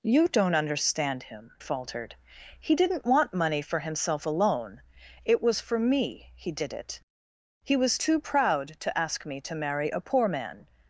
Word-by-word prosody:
"You 285 Hz, +9 st, +5 dB
don't 195 Hz, -, +3 dB
understand 150 Hz, -2 st, +1 dB
him," 115 Hz, -1 st, -16 dB
faltered. 120 Hz, -, -7 dB, 0.4 s
"He 315 Hz, -, +2 dB
didn't 360 Hz, -5 st, +1 dB
want 275 Hz, -1 st, +4 dB
money 160 Hz, -4 st, 0 dB
for 165 Hz, +2 st, -2 dB
himself 155 Hz, 0 st, -2 dB
alone. 190 Hz, +8 st, 0 dB, 0.4 s
It 460 Hz, 0 st, +4 dB
was 230 Hz, -4 st, +2 dB
for 230 Hz, -1 st, -2 dB
me 255 Hz, +4 st, 0 dB
he -, -, -7 dB
did -, -, -5 dB
it. -, -, -9 dB, 0.6 s
He 275 Hz, -, +2 dB
was 255 Hz, -3 st, +3 dB
too 315 Hz, 0 st, +2 dB
proud 160 Hz, -, 0 dB
to -, -, -2 dB
ask 160 Hz, -1 st, -2 dB
me 140 Hz, -3 st, -7 dB
to 165 Hz, -, -7 dB
marry 145 Hz, -1 st, -2 dB
a -, -, -4 dB
poor 250 Hz, +3 st, +2 dB
man. 195 Hz, -, -6 dB
165 Hz, 170 wpm, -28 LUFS, -, 0.6 s, You